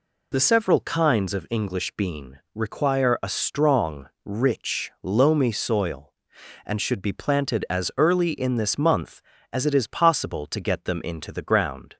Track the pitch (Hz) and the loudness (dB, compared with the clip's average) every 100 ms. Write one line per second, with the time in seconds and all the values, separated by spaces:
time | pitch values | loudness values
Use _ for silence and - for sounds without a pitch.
0 | _ _ _ 135 - 226 214 151 - 165 | _ _ _ -2 2 2 4 2 2 2
1 | 160 117 95 95 80 113 101 90 - - | 4 4 2 -4 -2 -4 -2 -4 -4 -4
2 | 95 78 65 69 _ 107 110 - 143 135 | -4 -4 -12 -18 _ -6 -6 0 0 2
3 | 131 120 - - - 139 151 131 82 71 | 2 0 -2 -6 -6 2 2 4 0 -6
4 | 69 _ - 104 131 98 - - - _ | -14 _ -8 0 0 0 -6 -6 -8 _
5 | 90 107 143 156 127 107 - 110 90 69 | -2 4 4 4 2 0 -2 0 0 -4
6 | 73 _ _ - - - - 107 - 110 | -12 _ _ -20 -20 -18 -6 -4 -2 -2
7 | 101 98 - 143 139 110 - 92 90 - | -2 -2 0 0 0 -2 -2 -4 -4 0
8 | 160 180 175 - 127 120 107 - 160 110 | 2 2 0 -2 -2 0 -2 0 2 2
9 | 78 - _ _ _ 131 143 139 113 - | -2 -14 _ _ _ -4 0 0 -2 2
10 | 170 156 90 82 73 104 95 90 - 87 | 2 2 -4 -6 -6 -4 -2 -2 -2 -2
11 | - 82 87 90 80 110 82 67 - | -4 -8 -8 -10 0 2 2 -6 -14